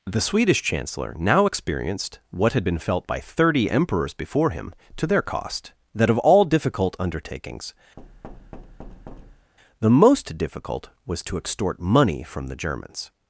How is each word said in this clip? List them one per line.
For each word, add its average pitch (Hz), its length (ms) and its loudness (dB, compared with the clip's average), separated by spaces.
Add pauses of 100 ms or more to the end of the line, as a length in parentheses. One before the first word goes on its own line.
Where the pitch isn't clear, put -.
The 98 140 -2
Swedish 208 420 2
chancellor 65 560 -6
now 117 260 4
experienced, 80 760 -4 (100)
what 101 240 2
had 95 100 0
been 87 160 0
felt 90 300 -2
by - 120 -4
thirty 151 480 0
emperors 95 460 0
before 143 380 0
him, - 240 -10 (220)
to 156 100 -2
their 185 160 2
cost, - 500 -8 (220)
that 110 160 4
of 113 80 4
all 190 260 8
difficult 139 540 0
undertakings, 76 760 -6 (2000)
the 110 120 4
most 156 480 4
difficult 73 500 -6 (160)
was - 180 -4
to - 140 -6
extort - 420 -4
money 90 440 2
from 67 240 -8
the 67 100 -8
Germans. 65 540 -8 (180)